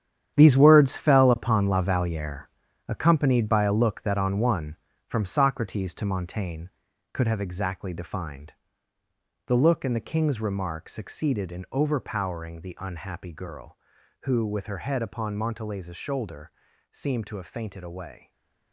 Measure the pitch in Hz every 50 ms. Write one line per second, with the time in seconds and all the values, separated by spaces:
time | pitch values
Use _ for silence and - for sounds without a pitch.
0 | _ _ _ _ _ _ _ 147 151 156 127 135 139 151 156 151 143 135 - -
1 | - 151 139 135 135 127 120 - - 123 113 104 101 98 98 95 90 95 92 90
2 | 90 87 82 78 76 76 71 67 - _ _ _ _ _ _ _ _ - - _
3 | - 165 165 151 - 135 127 123 110 107 113 107 104 104 104 107 120 113 - -
4 | - 104 101 98 98 95 98 101 113 123 107 87 76 76 78 _ _ _ _ _
5 | _ _ - 113 104 - - 147 139 135 - - 117 101 - 104 95 92 - -
6 | 104 101 98 92 90 - - 110 98 87 82 80 85 90 _ _ _ _ _ _
7 | _ _ _ - 127 110 113 98 101 90 90 90 101 92 92 _ - 95 87 80
8 | 87 - - 95 85 76 71 69 73 76 _ _ _ _ _ _ _ _ _ _
9 | _ _ _ _ _ _ _ _ _ - 123 123 139 165 165 - - 131 120 113
10 | - - - 160 160 151 135 104 110 104 98 98 95 87 80 78 _ - - -
11 | 104 - - - 156 147 127 104 95 87 87 90 92 _ - 135 151 147 151 127
12 | - - - 107 98 92 87 82 82 82 85 82 85 92 85 - 95 95 90 82
13 | - 98 90 - - 90 80 - 90 87 78 67 60 64 - _ _ _ _ _
14 | _ _ _ _ - 139 127 117 113 104 104 101 - - 101 90 - 127 139 123
15 | 117 104 - - 110 107 104 104 110 117 110 - 110 107 104 98 87 87 87 -
16 | - - 139 135 113 82 80 73 76 - _ _ _ _ _ _ _ _ - -
17 | - 143 131 117 107 - 107 98 90 - - 120 113 101 - 92 85 87 87 90
18 | 87 76 60 52 - _ _ _ _ _ _ _ _ _